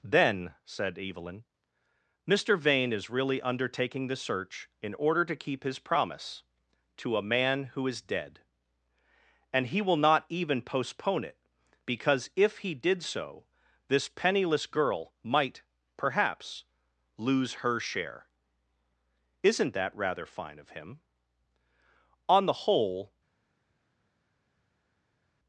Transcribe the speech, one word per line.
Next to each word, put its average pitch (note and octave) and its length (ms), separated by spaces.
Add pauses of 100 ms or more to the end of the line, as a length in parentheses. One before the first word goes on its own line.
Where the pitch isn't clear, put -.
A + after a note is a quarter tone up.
"Then," G#2 600
said F#2+ 340
Evelyn, F#2 460 (800)
"Mister G3+ 300
Vane C3+ 380
is G2 160
really C3 320
undertaking B2+ 640
the C3 80
search - 540 (120)
in G#2+ 120
order D#3+ 320
to D#3+ 100
keep C#3 280
his C3 160
promise - 640 (540)
to A2+ 200
a G2+ 40
man C3 440
who C3 200
is A#2+ 140
dead; D#2 400 (1120)
and B2+ 160
he F#3 140
will F#3 160
not D3+ 320
even D3 320
postpone C3+ 640
it, C#2+ 120 (500)
because B2+ 500
if G3+ 220
he F3+ 160
did E3+ 280
so D#2 440 (420)
this C3+ 180
penniless F3+ 600
girl A2+ 560
might, C3+ 400 (340)
perhaps, C#3 680 (520)
lose B2+ 380
her A#2+ 240
share? - 500 (1120)
Isn't F#3+ 300
that F#2+ 240
rather F2+ 300
fine D2+ 320
of C#2+ 120
him?" F2 300 (1300)
"On G3 160
the - 220
whole G2+ 480 (2250)